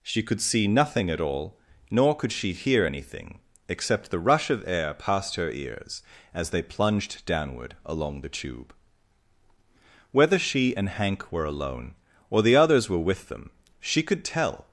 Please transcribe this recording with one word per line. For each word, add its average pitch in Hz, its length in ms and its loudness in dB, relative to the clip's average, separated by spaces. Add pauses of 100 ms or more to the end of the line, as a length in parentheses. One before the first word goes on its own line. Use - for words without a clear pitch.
She - 200 -2
could 110 180 -2
see 110 260 2
nothing 113 420 2
at 80 120 -2
all, 71 360 -4 (320)
nor 139 260 4
could 123 160 -4
she 95 220 -4
hear 113 320 2
anything - 560 -6 (300)
except - 400 -2
the 90 100 -2
rush 135 300 2
of 120 180 -2
air 80 280 -2
past - 400 -2
her 82 160 -2
ears 64 500 -10 (320)
as 85 160 -4
they 85 140 0
plunged - 640 0
downward 67 500 -4 (100)
along 76 360 -6
the 76 80 -12
Tube. 64 440 -12 (1400)
Whether 156 280 6
she 127 360 2
and 98 140 -2
Hank 98 420 -2
were 82 140 -2
alone, 69 480 -6 (380)
or 107 100 4
the 113 140 8
others 147 340 6
were 90 100 0
with 92 300 -2
them, - 220 -12 (280)
she - 220 0
could 165 240 -2
tell. - 480 -4